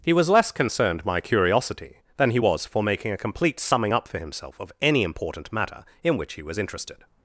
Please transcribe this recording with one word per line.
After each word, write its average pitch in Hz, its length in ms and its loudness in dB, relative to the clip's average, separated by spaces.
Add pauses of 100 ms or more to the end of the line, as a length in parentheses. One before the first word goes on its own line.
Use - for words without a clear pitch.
He 170 100 2
was 170 160 4
less 214 220 6
concerned 95 540 0
my 90 160 0
curiosity 90 760 0 (200)
than 135 140 2
he 123 80 0
was 101 280 2
for - 160 -2
making 104 300 -2
a 98 60 -4
complete 143 420 -2
summing 110 340 2
up - 160 0
for 87 120 -8
himself 73 400 -12
of 98 200 -12
any 143 220 2
important 82 500 -6
matter 110 320 -6 (200)
in 160 140 0
which 76 160 -8
he 78 100 -14
was 82 160 -6
interested. - 480 -8 (200)